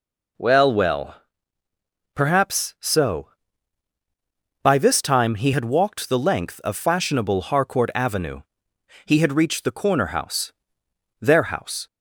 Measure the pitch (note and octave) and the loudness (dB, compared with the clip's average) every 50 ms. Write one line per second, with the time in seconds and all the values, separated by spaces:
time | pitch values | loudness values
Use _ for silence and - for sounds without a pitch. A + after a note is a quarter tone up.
0 | _ _ _ _ _ _ _ _ - A2+ C3 C#3 C#3 C#3 A#2 G2+ F#2+ E2+ D2 C#2+ | _ _ _ _ _ _ _ _ 2 4 6 6 6 4 4 2 2 2 0 -2
1 | C#2 - - - _ _ _ _ _ _ _ _ _ _ _ _ _ _ _ _ | -6 -10 -14 -20 _ _ _ _ _ _ _ _ _ _ _ _ _ _ _ _
2 | _ _ _ - C#3+ C#3+ F3 F#3+ G3 F#3+ - - - - _ _ - - - D#3+ | _ _ _ -2 0 2 2 2 2 _ -2 -6 -6 -6 _ _ -6 0 2 2
3 | C#3+ A#2 F2 D2 D2 _ _ _ _ _ _ _ _ _ _ _ _ _ _ _ | 2 2 -2 -4 -6 _ _ _ _ _ _ _ _ _ _ _ _ _ _ _
4 | _ _ _ _ _ _ _ _ _ _ _ _ _ C3+ C#3 C#3 D3+ B3 C4+ - | _ _ _ _ _ _ _ _ _ _ _ _ _ 2 2 4 2 2 0 0
5 | - - C#3 B2+ A#2 A2+ A2+ G2 A#2 C#3 C3 D3 A#2 A2+ B2+ D#3+ G3 G#3 _ - | 0 0 2 2 2 0 -2 0 -2 0 0 -2 -2 -2 0 0 0 -2 _ -12
6 | - - B2+ B2+ C3 F#3 F3 G2+ F2 - - - - G#2 G2+ - - F3 E3+ F3+ | -4 -2 -2 0 0 0 0 -2 -4 -8 -10 -8 -8 -8 -8 -4 -2 -2 -2 -2
7 | - - D3+ B2+ G#2+ G#2+ G2 F#2+ - - D3 C#3 C3 - - C3+ A#2+ - - A#2+ | -2 -2 -2 -2 0 0 -2 -2 -2 0 -2 -2 -2 0 0 -2 -2 0 -2 -4
8 | B2+ B2 G2 F#2+ F2 D2+ C2+ C#2 - _ _ _ _ _ _ _ _ _ - - | -4 -2 -4 -4 -6 -6 -10 -12 -16 _ _ _ _ _ _ _ _ _ -20 -20
9 | _ - D3 D#3 E3 D3+ C#3 D#3 E3 D#3+ - - _ C3 - - - G3+ F#3 C#3+ | _ 2 2 2 2 2 2 0 0 0 -2 -4 _ -6 -6 -2 -2 0 0 0
10 | G2 E2 E2+ D#2 C#2 - - - - - _ _ _ _ _ _ _ _ _ _ | -2 -2 -4 -6 -6 -6 -8 -8 -8 -8 _ _ _ _ _ _ _ _ _ _
11 | _ _ _ _ G#2+ A#2+ D#3 E3 G#2 - - - - - - - - _ _ _ | _ _ _ _ 2 4 4 4 2 -2 -8 -10 -10 -10 -12 -12 -12 _ _ _